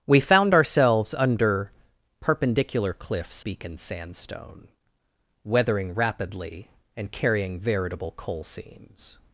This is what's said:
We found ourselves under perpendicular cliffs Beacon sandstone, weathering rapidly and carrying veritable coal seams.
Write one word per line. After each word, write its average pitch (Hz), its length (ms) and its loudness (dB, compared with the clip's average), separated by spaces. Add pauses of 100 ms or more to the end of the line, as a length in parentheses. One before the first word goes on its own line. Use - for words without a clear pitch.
We 139 120 8
found 190 360 4
ourselves 123 580 4
under 110 580 0 (500)
perpendicular 123 720 0
cliffs - 520 -6
Beacon 87 360 -8
sandstone, - 880 -10 (760)
weathering 104 520 0
rapidly 95 760 -4 (280)
and 104 140 -8
carrying 101 460 0
veritable 90 540 -2
coal 80 320 -8
seams. - 760 -10 (140)